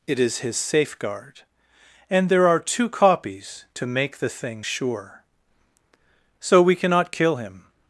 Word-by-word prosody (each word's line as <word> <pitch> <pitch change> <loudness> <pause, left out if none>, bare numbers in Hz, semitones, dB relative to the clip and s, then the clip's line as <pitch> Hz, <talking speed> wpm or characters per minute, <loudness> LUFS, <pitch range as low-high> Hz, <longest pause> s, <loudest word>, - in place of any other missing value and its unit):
It 140 -4 -3
is 120 -2 0
his 120 -4 -5
safeguard. 140 -9 -3 0.7
And 185 -1 +2
there 180 -1 +5
are 170 -1 +4
two 240 +7 -2
copies 165 - 0
to - - -7
make 130 +2 -3
the - - -4
thing 110 -2 -11
sure. 110 -2 -6 1.2
So 180 - +6
we 180 0 +4
cannot 175 -1 +1
kill 165 -3 0
him. 95 -4 -14
145 Hz, 145 wpm, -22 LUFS, 115-180 Hz, 1.2 s, So